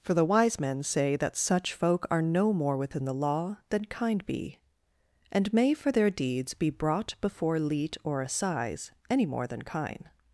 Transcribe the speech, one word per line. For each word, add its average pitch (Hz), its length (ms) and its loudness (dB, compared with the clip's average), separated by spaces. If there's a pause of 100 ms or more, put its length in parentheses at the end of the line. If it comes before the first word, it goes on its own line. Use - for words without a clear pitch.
For - 120 -2
the 165 120 6
wise 226 340 4
men 135 240 -2
say 143 320 2
that 143 220 -2
such - 380 0
folk 175 360 2
are 165 120 2
no 180 320 2
more 143 220 2
within 135 280 -4
the 135 100 -2
law 151 440 -2 (120)
than 214 140 0
kine 226 400 -2
be, - 340 -6 (760)
and 202 200 2
may 247 220 4
for 285 180 -2
their 214 180 4
deeds 131 440 -2
be 156 160 0
brought 156 500 -2
before 165 400 0
leet 151 420 -2
or 143 200 -2
assize 131 680 -4 (180)
any 247 160 4
more 123 200 -4
than 117 160 -8
kine. - 480 -8 (240)